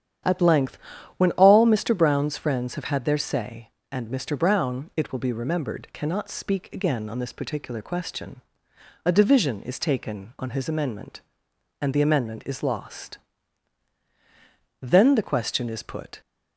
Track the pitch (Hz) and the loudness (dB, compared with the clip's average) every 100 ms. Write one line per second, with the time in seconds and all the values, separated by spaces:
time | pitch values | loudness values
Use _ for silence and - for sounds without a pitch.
0 | _ _ - 185 170 156 131 - - - | _ _ -4 2 4 4 0 -6 -20 -20
1 | - _ 180 - 196 208 233 214 - 190 | -20 _ 0 6 8 8 6 2 2 2
2 | 156 143 147 - 151 131 123 - - 139 | 4 4 0 -2 -2 0 -2 -6 -4 -2
3 | 127 147 - 135 110 113 117 _ _ 127 | 0 -2 0 -4 -4 -12 -18 _ _ -8
4 | 113 131 - 135 170 202 131 123 156 - | -4 -6 -4 0 2 2 0 -4 -6 -4
5 | 147 123 127 113 120 170 117 - - - | -4 -4 -2 -2 -2 -2 -2 -8 -10 -6
6 | 147 185 - - - 196 - 190 175 120 | -4 -4 -6 -10 -4 -4 -4 -4 -2 -2
7 | 107 117 123 - 135 151 - 117 - 180 | -4 -4 -6 -6 -6 -6 -6 -8 -4 -6
8 | - - - - _ _ _ _ - _ | -6 -10 -12 -14 _ _ _ _ -20 _
9 | - 175 208 269 156 104 - - - 131 | 2 4 6 4 4 -4 -6 -4 -2 -2
10 | - 104 98 - 127 127 131 156 143 104 | -2 -8 -10 -10 -6 -4 -4 -4 -4 -6
11 | 98 - _ _ _ _ _ _ 139 139 | -12 -18 _ _ _ _ _ _ -2 2
12 | 147 151 113 113 - 131 139 107 - - | 2 2 0 -6 -8 -4 -2 -4 -6 -16
13 | - - _ _ _ _ _ _ _ _ | -16 -18 _ _ _ _ _ _ _ _
14 | _ _ _ _ _ _ _ _ 123 175 | _ _ _ _ _ _ _ _ 4 6
15 | 254 269 - 131 - - 120 113 - - | 6 4 2 -2 -2 -6 -6 -6 -8 -12
16 | - - _ _ _ | -12 -20 _ _ _